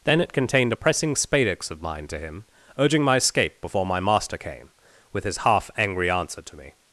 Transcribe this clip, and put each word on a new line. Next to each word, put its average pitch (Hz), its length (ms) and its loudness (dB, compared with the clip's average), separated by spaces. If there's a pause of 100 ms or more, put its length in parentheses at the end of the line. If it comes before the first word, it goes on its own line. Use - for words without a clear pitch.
Then 156 180 4
it - 120 -4
contained 127 400 2
a 113 40 0
pressing 156 400 0
spadix 117 560 0
of 80 120 -10
mine 76 260 -8
to 76 100 -6
him, 80 260 -12 (320)
urging 147 260 2
my 131 140 4
escape - 440 0
before 92 240 -2
my 92 140 0
master 98 380 0
came; 67 340 -14 (400)
with 98 140 -6
his 98 140 -4
half 104 380 2
angry 92 320 0
answer 87 320 -2
to - 160 -20
me. 69 180 -20 (180)